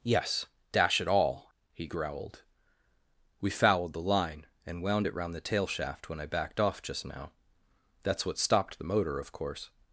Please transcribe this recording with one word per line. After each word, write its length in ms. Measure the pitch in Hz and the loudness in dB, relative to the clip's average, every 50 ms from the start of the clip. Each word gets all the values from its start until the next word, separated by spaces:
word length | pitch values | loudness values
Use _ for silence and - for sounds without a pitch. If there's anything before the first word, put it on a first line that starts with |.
| _ | _
"Yes, 440 | 120 113 85 - - - - - _ _ _ _ _ | 4 2 2 2 0 -4 -4 -6 _ _ _ _ _
dash 280 | - 104 90 87 - - | 4 4 4 4 4 0
it 80 | 90 | 2
all!" 440 | 85 98 98 85 71 65 - - _ _ _ _ _ _ | 4 4 4 4 4 0 -4 -10 _ _ _ _ _ _
he 140 | - 85 | -10 -8
growled. 560 | 76 - 85 78 73 73 69 - - - - _ _ _ _ _ _ _ _ _ _ _ _ _ _ _ _ _ _ _ _ | -4 -4 -4 -4 -4 -4 -6 -8 -10 -12 -16 _ _ _ _ _ _ _ _ _ _ _ _ _ _ _ _ _ _ _ _
"We 100 | 101 101 | -2 -2
fouled 440 | - - - 107 98 90 87 85 76 | 2 6 6 6 6 6 2 -4 -6
the 80 | 85 | -4
line 440 | 82 95 101 98 87 80 78 78 78 _ _ _ _ | 2 4 4 4 2 0 -4 -12 -16 _ _ _ _
and 180 | - 82 87 87 | -10 -8 -4 0
wound 240 | 98 104 107 104 | 0 2 2 0
it 100 | 85 - | 0 -2
round 200 | 87 87 85 85 | -4 -6 -4 -6
the 60 | 82 | -8
tail 260 | _ - 110 101 95 | _ -2 0 0 0
shaft 420 | - - - - 69 80 - - - | 0 -2 -4 -4 -6 -6 -10 -10 -10
when 120 | 80 76 | -8 -8
I 60 | 73 | -6
backed 340 | 73 - 85 78 - - - | -4 -2 -2 -2 -2 0 2
off 220 | 107 98 - - | 2 2 0 -2
just 220 | - - 78 - - | -10 -8 -8 -8 -8
now. 280 | 71 71 - 71 71 _ _ _ _ _ _ _ _ _ _ _ _ _ _ | -10 -10 -10 -12 -14 _ _ _ _ _ _ _ _ _ _ _ _ _ _
That's 220 | _ 98 95 - - | _ -2 -2 -2 -2
what 140 | 92 80 - | -4 -2 -2
stopped 400 | - - 117 101 95 - - _ | 2 4 4 2 2 0 -10 _
the 60 | - | -6
motor, 340 | 82 98 107 92 78 71 69 | 0 0 0 0 0 -4 -6
of 140 | 69 - | -6 -8
course. 380 | - - - 71 71 - - - _ _ _ _ | -8 -8 -6 -6 -6 -8 -14 -16 _ _ _ _